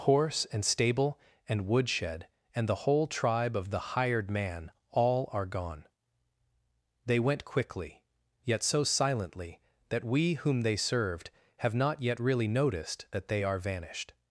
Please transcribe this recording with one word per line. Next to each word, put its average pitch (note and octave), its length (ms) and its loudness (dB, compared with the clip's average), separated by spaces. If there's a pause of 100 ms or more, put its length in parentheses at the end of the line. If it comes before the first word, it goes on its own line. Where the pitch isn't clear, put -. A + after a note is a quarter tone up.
Horse C#3+ 440 2
and G#2+ 200 -4
stable B2+ 540 2 (280)
and G#2 200 -2
woodshed, F#2+ 580 0 (300)
and A2+ 120 0
the G#2 220 0
whole D3+ 160 4
tribe A#2 500 0
of G2 140 -2
the - 240 -4
"hired A#2+ 380 0
man," F2+ 400 -4 (180)
all B2+ 420 2
are G2+ 140 -2
gone. F2 400 -6 (1200)
They A#2+ 140 2
went C#3+ 260 0
quickly, - 580 -4 (420)
yet A2+ 180 0
so D3 220 2
silently F#2+ 760 -2 (300)
that A#2+ 160 -2
we D#3 300 2
whom C3 260 0
they A2 160 2
served G2+ 540 -2 (300)
have A#2+ 120 0
not C3+ 300 0
yet A#2+ 160 0
really A#2+ 280 2
noticed A2 640 0
that - 180 -6
they G#2 140 0
are G2 140 0
vanished. F#2 560 -6 (180)